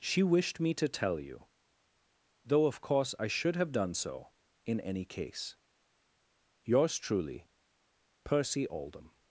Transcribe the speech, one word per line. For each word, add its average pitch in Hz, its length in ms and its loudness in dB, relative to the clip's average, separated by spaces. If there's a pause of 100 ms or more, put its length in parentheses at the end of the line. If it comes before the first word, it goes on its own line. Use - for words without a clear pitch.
She - 200 2
wished 175 360 4
me 165 140 2
to 151 140 0
tell 92 320 0
you, 69 260 -12 (960)
though, 147 220 6
of 135 160 0
course, 135 380 2
I 110 80 -2
should 165 280 0
have 175 160 0
done 98 220 0
so 65 360 -6 (360)
in 113 160 -2
any 95 240 -4
case. - 520 -8 (1040)
Yours 135 340 2
truly, 78 480 -4 (800)
"Percy 143 420 0
Oldham." 73 460 -10 (200)